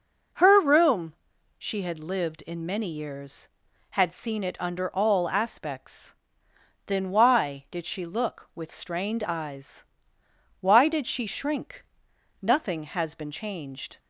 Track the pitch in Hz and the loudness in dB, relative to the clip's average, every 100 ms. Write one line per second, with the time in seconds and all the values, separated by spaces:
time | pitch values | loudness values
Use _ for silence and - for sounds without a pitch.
0 | _ _ _ - 381 403 311 302 339 202 | _ _ _ 4 8 8 6 4 4 2
1 | 165 _ _ _ _ _ - 208 180 160 | -4 _ _ _ _ _ -8 -4 -4 -6
2 | 156 190 165 156 - 170 165 208 202 151 | -4 -2 -4 -6 -10 -6 -4 -4 -4 -6
3 | 151 139 139 - - _ _ _ _ - | -6 -8 -10 -14 -16 _ _ _ _ 2
4 | 180 - 233 220 185 - 175 175 185 190 | 2 0 -4 -2 -4 -4 -6 -2 -4 2
5 | 220 196 175 190 233 - 151 135 - - | 4 4 4 0 -2 -6 -8 -8 -12 -20
6 | - _ _ _ _ _ _ _ - 196 | -20 _ _ _ _ _ _ _ -4 -2
7 | 190 196 247 240 147 139 _ 175 170 - | 2 4 6 6 2 -6 _ -8 -6 -6
8 | 170 196 247 - - - 160 - - 170 | -4 -2 -2 -4 -18 -10 -10 -10 -6 -4
9 | 202 226 196 165 151 139 135 - _ _ | -2 -2 -2 -4 -6 -10 -14 -20 _ _
10 | _ _ _ _ _ _ 185 214 302 311 | _ _ _ _ _ _ 6 6 6 0
11 | 240 - 220 - 285 285 - - _ _ | -2 -4 -6 -4 -2 -4 -6 -16 _ _
12 | _ _ _ _ 196 294 - 160 151 190 | _ _ _ _ 2 2 2 -6 -4 -4
13 | 160 - 151 - 214 190 143 131 - - | -4 -6 -10 -8 -8 -8 -10 -10 -12 -14